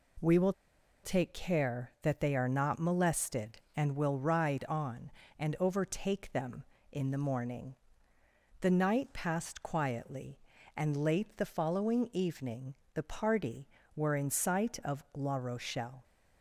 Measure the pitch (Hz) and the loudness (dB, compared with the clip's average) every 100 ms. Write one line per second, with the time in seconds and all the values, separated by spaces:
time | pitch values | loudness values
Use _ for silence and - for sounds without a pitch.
0 | _ - 160 175 190 - _ _ _ _ | _ 0 6 6 6 0 _ _ _ _
1 | - 185 170 - - 165 135 120 123 _ | 0 2 2 -4 0 2 2 -2 -8 _
2 | 156 143 147 139 127 135 143 127 165 180 | -2 2 0 2 2 2 0 0 0 4
3 | 180 147 - 127 110 - _ - 147 139 | 2 2 -2 -4 -6 -14 _ -2 0 2
4 | 147 139 143 165 156 139 - 156 143 120 | 0 0 0 2 2 -2 -2 -4 -4 -8
5 | 139 - - - 151 - 185 190 185 - | -14 -18 -20 -4 -4 0 0 0 -2 -2
6 | 196 196 - - 131 147 - _ - 143 | -2 -2 -2 -4 -4 -10 -16 _ -10 -4
7 | 135 139 143 127 120 123 127 131 _ - | -2 0 0 0 -2 -6 -10 -16 _ -20
8 | _ _ _ _ _ - 185 180 185 233 | _ _ _ _ _ -2 4 4 4 2
9 | 277 - 175 165 - - - 165 139 117 | 0 -6 -2 -2 -4 -12 -4 0 0 -2
10 | - 135 127 135 - - - - 151 143 | -6 -12 -12 -16 -20 -20 -14 -2 0 2
11 | 151 165 214 - 202 - 160 185 214 240 | 2 2 0 -4 -4 0 0 0 2 2
12 | 240 180 180 - 131 113 131 - _ - | 0 0 -2 -2 -6 -6 -10 -14 _ -6
13 | - - 214 220 180 127 139 - _ - | -6 -2 2 2 0 -6 -14 -20 _ -2
14 | 151 143 143 - - 185 233 - - 143 | 0 2 0 0 0 0 0 -4 -6 -6
15 | - 147 139 135 123 120 - 131 120 131 | -8 -6 -2 -2 -4 -6 -6 -6 -6 -10
16 | _ _ _ _ | _ _ _ _